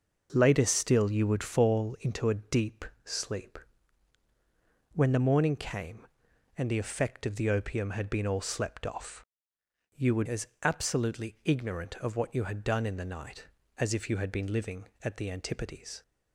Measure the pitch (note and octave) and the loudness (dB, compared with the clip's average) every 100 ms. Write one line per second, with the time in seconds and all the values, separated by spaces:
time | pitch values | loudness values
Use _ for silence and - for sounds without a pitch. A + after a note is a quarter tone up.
0 | _ _ _ B2+ B2+ C#3+ A#2 - - A#2+ | _ _ _ 4 6 6 4 2 4 4
1 | G#2 G#2+ G#2 G#2 - - A2+ A2 A2 B2 | 4 2 2 2 0 4 6 4 0 -2
2 | C3 - A2+ G#2 - B2 G#2+ - - _ | -4 0 0 0 0 0 0 -6 -16 _
3 | - - - G#2 - - - _ _ _ | -8 -8 -6 -8 -8 -20 -20 _ _ _
4 | _ _ _ _ _ _ _ _ _ - | _ _ _ _ _ _ _ _ _ 2
5 | C3+ B2+ C3 C#3+ D#3 C#3+ - G#2 D#2+ - | 4 4 4 4 4 0 -4 -6 -8 -12
6 | - _ _ _ _ - B2 A2 G#2 - | -20 _ _ _ _ -6 0 0 -2 -2
7 | C3 - A#2+ G#2 G#2+ G#2 - A2+ G2 G2 | -2 -2 -6 0 2 2 0 -4 -2 -4
8 | G2+ G#2+ G2+ F#2+ - - G#2+ - - - | -2 -2 0 -2 -2 -4 -6 -4 -8 -8
9 | - - - _ _ _ _ _ _ - | -12 -16 -20 _ _ _ _ _ _ 0
10 | B2+ A2 A2 A#2 - _ D#3 - - C#3 | 2 2 0 -4 -8 _ 0 0 -2 0
11 | A#2 A2+ A2+ - - C3+ A#2 F2 E2+ - | 0 -2 -10 -4 0 0 0 -6 -8 -6
12 | B2 A2+ A2+ B2+ G2 G#2 G#2 A2 A2 F#2 | -4 -2 -2 -2 -2 -2 0 2 0 -2
13 | F2+ F2 - - - _ _ - A2+ G#2+ | -6 -8 -10 -16 -20 _ _ -4 0 0
14 | - G#2 G2 G2+ G2 A2 G#2+ F#2 G2+ _ | -2 -2 -2 -2 -2 -2 -4 -10 -14 _
15 | A#2+ - G2+ F#2 - - A2 - - - | -8 -6 -6 -6 -6 -6 -6 -10 -14 -16
16 | _ _ _ | _ _ _